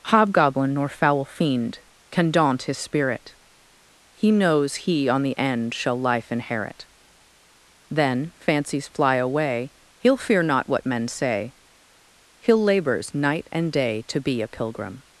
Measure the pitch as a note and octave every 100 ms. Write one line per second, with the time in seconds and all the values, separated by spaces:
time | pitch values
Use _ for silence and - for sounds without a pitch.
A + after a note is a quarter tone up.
0 | - A3+ G#3+ F#3 D3 C3+ C3+ C#3+ C#3 -
1 | D#3 C#3+ C#3 - D#3+ B2 A2+ - _ _
2 | _ - E3 E3 D3 C3 - C#3 - D3+
3 | C3+ A2+ - - _ _ _ _ _ _
4 | _ - G#3+ G#3+ F#3 D3+ C#3+ - - D#3+
5 | C3+ C3+ C#3 - C3+ A#2+ A#2 - C3 B2
6 | B2+ A#2+ - A#2 - A2+ G2+ - - _
7 | _ _ _ _ _ _ _ _ _ D3
8 | C#3 B2+ D#3 - - D3 C#3+ C#3+ - -
9 | C#3 C3 B2+ D3 D3+ A#2+ C3 _ _ _
10 | A#3+ C4+ - G3 E3 C3 - C3+ C3+ A#2+
11 | A#2 - C3+ G#2 A2+ _ _ _ _ _
12 | _ _ _ _ - A3+ G#3 G3 D3 G2
13 | - C#3+ C#3+ D#3 - E3 E3 D3 B2 A2
14 | - D3 C3+ B2 G#2+ - A2+ A2 G2+ A#2+
15 | - _